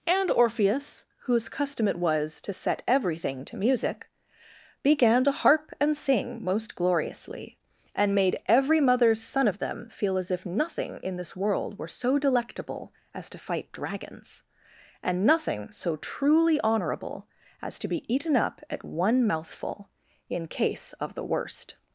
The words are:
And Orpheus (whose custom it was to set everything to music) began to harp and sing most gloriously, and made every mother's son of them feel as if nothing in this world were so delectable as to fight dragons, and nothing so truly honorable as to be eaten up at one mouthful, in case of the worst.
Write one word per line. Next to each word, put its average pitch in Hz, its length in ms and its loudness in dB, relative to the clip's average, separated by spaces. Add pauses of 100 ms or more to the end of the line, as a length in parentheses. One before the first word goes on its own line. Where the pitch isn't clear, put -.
And 370 240 2
Orpheus 233 720 2 (200)
(whose 233 240 0
custom 277 380 -2
it 180 120 -2
was 156 420 0
to 196 120 -4
set 175 360 -2
everything 165 560 0
to - 140 -10
music) 190 500 0 (720)
began 254 440 4
to 277 80 4
harp 285 480 2
and 294 160 2
sing 147 480 0
most 202 320 -2
gloriously, - 840 -2 (380)
and 196 180 2
made 190 320 2
every 277 340 4
mother's 240 400 4
son 269 280 2
of 190 120 2
them - 320 -6
feel 190 280 -2
as 175 120 -2
if 180 140 -2
nothing 180 580 -4
in 185 140 -4
this 175 200 -6
world 180 420 -2
were 160 100 -6
so 262 300 0
delectable 247 720 -2 (220)
as - 160 -8
to - 80 -10
fight - 340 -6
dragons, - 720 -8 (580)
and 185 240 0
nothing 170 460 2
so 160 240 -2
truly 311 640 2
honorable 208 680 -2 (360)
as - 160 -6
to - 100 -4
be 165 160 -2 (100)
eaten 285 220 0
up - 340 0
at - 140 -8
one 196 420 2
mouthful, - 640 -4 (380)
in 170 180 -4
case - 480 -2
of - 200 -6
the - 100 -6
worst. - 520 -4 (180)